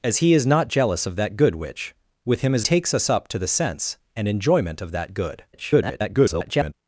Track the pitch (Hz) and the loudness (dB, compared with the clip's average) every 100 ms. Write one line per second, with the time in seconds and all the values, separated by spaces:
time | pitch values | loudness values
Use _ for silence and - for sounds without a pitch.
0 | 123 - 170 160 127 151 135 139 120 87 | -2 2 4 4 4 2 2 0 0 0
1 | 98 90 104 107 147 80 76 - - _ | -4 -4 -4 2 2 2 -10 -10 -14 _
2 | _ _ - 120 135 131 107 175 170 131 | _ _ -2 0 2 0 2 0 2 -2
3 | - 113 - 101 90 - 151 76 - - | 0 -2 -2 -6 -4 -2 -4 -4 -10 -10
4 | _ - 104 104 107 175 87 80 90 85 | _ -4 -2 0 2 2 0 -6 -6 -6
5 | 82 95 85 - - _ - 147 85 - | -6 -6 -6 -6 -20 _ 2 2 2 -4
6 | 104 135 127 85 - 147 76 - | -2 2 2 2 -2 -2 -2 -6